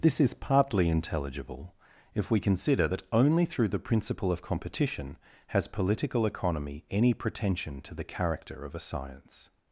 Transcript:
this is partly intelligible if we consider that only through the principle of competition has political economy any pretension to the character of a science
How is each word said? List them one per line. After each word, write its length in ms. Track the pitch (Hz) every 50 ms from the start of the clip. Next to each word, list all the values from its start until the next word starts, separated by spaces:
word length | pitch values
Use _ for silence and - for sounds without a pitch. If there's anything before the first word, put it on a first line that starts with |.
this 180 | - 160 - -
is 140 | 131 123 -
partly 560 | - - - 139 139 139 - 117 98 87 82
intelligible 840 | 82 80 80 - 85 76 71 69 65 71 67 - 64 65 82 90 _ _ _ _ _ - _ _ _
if 160 | 104 95 -
we 80 | 117 104
consider 500 | - 104 95 87 - 147 139 98 82
that 160 | 78 90 - - _
only 340 | - 113 131 147 160 170 175
through 240 | 175 - - 117 101
the 100 | 101 92
principle 520 | - - 117 110 - - 101 - - 92
of 120 | 87 - -
competition 760 | - 92 76 - 78 - - 147 135 - - 69 67 69 - _ - - _ _
has 180 | _ - 101 92
political 580 | - - - 95 92 107 - - 135 - 120 110
economy 600 | 107 - - - 90 82 76 73 73 71 76 _ _
any 220 | 92 104 117 123 120
pretension 680 | 123 - 113 - - 110 98 92 - - - 69 69
to 140 | - - -
the 80 | 76 78
character 600 | - - - 90 85 80 - - - - - 71
of 120 | 71 76
a 40 | 85
science 720 | - - - 71 67 67 65 65 _ - - - - - _ _ _ _